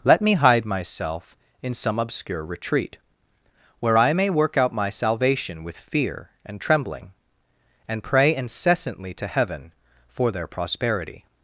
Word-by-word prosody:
let -, -, +6 dB
me 210 Hz, 0 st, +4 dB
hide 125 Hz, -, +5 dB
myself 90 Hz, -5 st, -4 dB, 0.3 s
in 125 Hz, -1 st, -5 dB
some 115 Hz, -1 st, +3 dB
obscure 115 Hz, -8 st, -5 dB
retreat, 80 Hz, -, -4 dB, 0.8 s
where 115 Hz, -1 st, +3 dB
I 120 Hz, +6 st, +5 dB
may 195 Hz, +3 st, +1 dB
work 155 Hz, -3 st, 0 dB
out 130 Hz, -2 st, +3 dB
my 105 Hz, -3 st, -2 dB
salvation 110 Hz, -4 st, 0 dB
with 85 Hz, +1 st, -11 dB
fear -, -, -4 dB, 0.2 s
and 105 Hz, -1 st, -13 dB
trembling, 140 Hz, -10 st, -1 dB, 0.8 s
and 110 Hz, -1 st, -6 dB
pray 135 Hz, +4 st, +4 dB
incessantly 125 Hz, -, +2 dB
to -, -, -7 dB
Heaven 85 Hz, -, -3 dB, 0.4 s
for 115 Hz, -, -2 dB
their 85 Hz, -4 st, -7 dB
prosperity." -, -, -4 dB
115 Hz, 140 wpm, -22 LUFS, 100-135 Hz, 0.8 s, let